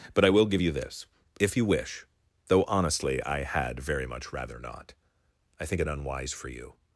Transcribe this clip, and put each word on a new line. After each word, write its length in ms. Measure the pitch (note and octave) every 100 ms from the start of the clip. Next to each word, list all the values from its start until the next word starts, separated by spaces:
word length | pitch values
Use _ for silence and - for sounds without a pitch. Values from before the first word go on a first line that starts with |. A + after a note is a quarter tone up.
| -
But 120 | -
I 40 | F#2+
will 160 | G2+
give 160 | A2 F#2+
you 120 | F2
this, 340 | C#2 A1+ - - _ _ -
if 160 | G2
you 100 | B2+
wish, 400 | G#2+ C#2 - - - _ _ _ -
though, 160 | F#2+
honestly, 580 | - G2+ E2+ - C#2+ C2
I 200 | C#2 C#2+
had 360 | C#2+ D#2 B1 B1
very 260 | C2+ C#2+
much 280 | B1+ A#1+ -
rather 260 | C2+ B1 A#1
not. 340 | A#1+ A#1 - _ _ _ _ _ _ _
I 60 |
think 160 | D#2+ E2+
it 80 | D2+
unwise 460 | C#2+ C#2 C2+ C2
for 160 | - C2
you. 280 | A#1+ B1 - _